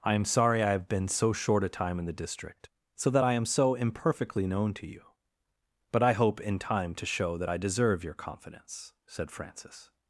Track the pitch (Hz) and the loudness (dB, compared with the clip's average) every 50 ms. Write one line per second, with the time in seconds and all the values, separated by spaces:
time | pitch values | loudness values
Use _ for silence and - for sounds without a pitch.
0 | - 110 104 104 104 - - 123 120 117 117 113 107 101 101 95 90 _ 110 95 | 2 4 2 4 2 2 4 4 4 6 4 4 4 4 2 2 0 _ -2 0
1 | 95 92 - - 110 113 104 - - - 107 101 98 90 - - 90 87 90 87 | 0 0 0 2 2 2 0 0 0 2 2 2 2 0 -2 -4 -4 -2 -2 -4
2 | 85 85 82 87 82 - - - - - - _ - - _ _ _ _ _ - | -4 -6 -6 -6 -8 -8 -8 -12 -12 -16 -16 _ -20 -20 _ _ _ _ _ -2
3 | - 139 127 139 127 127 120 120 113 - - - 135 131 127 123 123 117 117 - | -2 2 4 4 4 4 2 2 0 0 2 4 4 4 4 2 0 -2 -2 0
4 | - 160 147 - 123 - - 104 95 92 92 98 107 104 98 - - - - 87 | 0 0 0 0 -4 -4 -2 -2 0 0 0 0 0 -2 -2 -6 -10 -12 -14 -14
5 | _ - _ _ _ _ _ _ _ _ _ _ _ _ _ _ _ _ - 117 | _ -20 _ _ _ _ _ _ _ _ _ _ _ _ _ _ _ _ 0 4
6 | 120 123 113 98 120 107 - - - 107 101 92 - - 113 101 90 87 85 - | 4 4 4 4 4 2 2 0 -4 -4 -4 -4 -2 -2 -2 -2 -2 -4 -6 -6
7 | - - - - 95 85 85 85 90 87 87 87 92 101 92 113 123 113 101 82 | -6 -6 -4 -2 -2 -2 -2 -4 -4 -4 -2 -2 -2 -2 0 2 2 2 2 0
8 | 87 82 73 - - - 73 - - - - - _ - - - - - _ _ | -2 -10 -10 -10 -10 -12 -12 -12 -16 -20 -20 -20 _ -16 -16 -16 -16 -20 _ _
9 | _ _ - - 82 73 - - 90 - - - - - - - - _ _ _ | _ _ -8 -8 -8 -8 -8 -12 -12 -12 -12 -18 -18 -18 -20 -20 -20 _ _ _
10 | _ | _